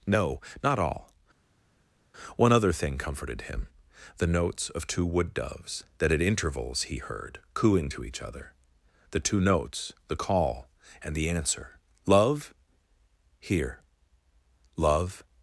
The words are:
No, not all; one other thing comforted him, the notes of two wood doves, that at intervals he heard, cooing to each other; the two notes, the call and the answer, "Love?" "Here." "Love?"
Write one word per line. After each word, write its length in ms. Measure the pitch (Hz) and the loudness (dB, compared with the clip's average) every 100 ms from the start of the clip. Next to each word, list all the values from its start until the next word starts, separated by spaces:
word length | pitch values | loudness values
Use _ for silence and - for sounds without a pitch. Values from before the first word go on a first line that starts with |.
| - | 4
No, 320 | 104 82 65 - - | 2 2 -2 -10 -4
not 160 | 139 127 | 0 2
all; 320 | 80 - - _ _ _ _ _ _ _ _ _ _ - - | 0 -2 -12 _ _ _ _ _ _ _ _ _ _ -20 -12
one 160 | - 120 | 4 6
other 220 | 117 101 | 8 6
thing 240 | 82 80 65 | 2 -2 -4
comforted 460 | - 67 - 58 | -6 -8 -8 -10
him, 260 | - - - _ _ - - - | -8 -8 -8 _ _ -20 -20 -4
the 100 | 85 | 0
notes 420 | 85 85 - - | 2 0 -4 -8
of 140 | - | -8
two 200 | - - | -6 -2
wood 280 | 87 87 85 | 0 0 0
doves, 520 | - 62 - - - - _ | -4 -6 -10 -12 -14 -14 _
that 120 | 80 | 2
at 100 | 76 | 2
intervals 640 | 87 107 82 67 60 64 | 2 2 -2 -4 -6 -6
he 140 | - 60 | -6 -8
heard, 420 | - 53 - - _ | -8 -12 -12 -18 _
cooing 360 | - 110 98 69 | 2 4 4 0
to 140 | - | -6
each 200 | 58 - | -10 -10
other; 320 | - - - _ _ _ _ _ _ | -12 -12 -16 _ _ _ _ _ _
the 80 | 98 | -4
two 200 | - 104 | 0 2
notes, 540 | 92 87 58 - - - - | 4 2 0 -10 -12 -16 -8
the 80 | |
call 560 | 76 - 95 73 60 - _ - - | -6 0 2 2 -2 -12 _ -20 -14
and 140 | 78 76 | -8 -2
the 120 | 78 | -2
answer, 520 | 85 78 - - - _ _ - | -2 -2 -6 -8 -20 _ _ 4
"Love?" 480 | 98 117 147 - - _ _ _ _ _ _ _ _ | 6 6 0 -8 -20 _ _ _ _ _ _ _ _
"Here." 420 | - 90 64 - _ _ _ _ _ _ _ _ _ - | -2 -2 -2 -8 _ _ _ _ _ _ _ _ _ 0
"Love?" 480 | 80 76 90 - - _ | 4 4 0 -8 -20 _